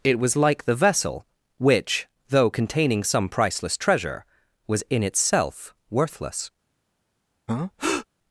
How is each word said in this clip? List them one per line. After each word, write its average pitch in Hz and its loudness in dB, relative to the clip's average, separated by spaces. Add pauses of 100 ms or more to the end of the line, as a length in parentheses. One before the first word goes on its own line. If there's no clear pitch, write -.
It 127 2
was 123 0
like 147 2
the 120 2
vessel 131 0 (320)
which, 123 2 (220)
though 131 4
containing 117 0
some 101 -2
priceless - -2
treasure, 104 -2 (420)
was 107 0
in 120 0
itself - -2 (160)
worthless. - -4 (1800)